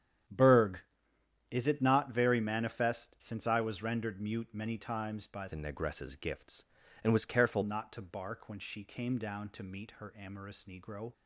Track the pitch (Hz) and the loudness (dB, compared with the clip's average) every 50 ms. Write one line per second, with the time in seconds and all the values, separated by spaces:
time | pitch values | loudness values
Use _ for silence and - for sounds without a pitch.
0 | _ _ _ _ _ _ 101 92 131 135 127 120 110 98 92 - - _ _ _ | _ _ _ _ _ _ 4 8 10 10 10 10 8 4 -2 -10 -14 _ _ _
1 | _ _ _ _ _ _ _ _ _ _ - 127 117 143 147 147 131 131 131 143 | _ _ _ _ _ _ _ _ _ _ -4 0 0 0 0 2 4 4 4 4
2 | 139 131 107 120 123 123 123 117 110 107 107 113 113 113 - - 120 117 120 - | 2 0 0 2 4 4 4 2 2 0 0 -2 -2 -4 0 0 0 0 0 -2
3 | - - - _ - - 117 110 - 120 113 117 113 110 107 90 107 110 117 117 | -10 -18 -20 _ -10 -8 -8 -4 0 2 2 2 2 0 -4 -4 -4 -2 -2 -2
4 | 107 113 95 95 104 104 110 117 113 - - 104 107 113 113 104 - - 117 110 | -2 -4 -4 -4 -4 -2 -2 -4 -4 -6 -8 -8 -6 -6 -6 -6 -6 -6 -4 -4
5 | 110 107 110 104 - - - 101 98 95 - 78 73 73 71 - 82 76 71 - | -4 -4 -6 -8 -10 -10 -10 -10 -8 -8 -8 -6 -6 -6 -4 -2 -4 -4 -2 -4
6 | 69 64 67 - - 82 73 - - - - - - _ _ _ _ - - - | -8 -10 -10 -6 -6 -6 -6 -6 -8 -12 -12 -12 -12 _ _ _ _ -20 -20 -2
7 | - 110 113 110 - - - 123 123 113 - - - 104 104 107 113 - - - | 2 4 4 4 2 2 4 4 4 4 4 0 0 0 -2 -6 -6 -8 -12 -14
8 | 101 87 - 101 92 98 - - - - 107 98 - - - 107 101 - - - | -12 -10 -10 -8 -6 -8 -8 -10 -12 -14 -12 -12 -10 -10 -10 -12 -12 -12 -8 -6
9 | 120 120 131 120 110 104 101 104 104 101 - - 101 95 95 98 104 - - - | -2 -2 -2 -2 -2 -4 -6 -6 -8 -8 -10 -10 -12 -10 -10 -10 -12 -14 -14 -16
10 | 107 101 - 107 98 95 101 98 98 101 101 - - 95 92 92 90 - 104 101 | -16 -16 -14 -14 -14 -12 -12 -12 -12 -12 -12 -14 -14 -14 -14 -14 -12 -12 -10 -10
11 | 113 120 _ _ _ | -10 -10 _ _ _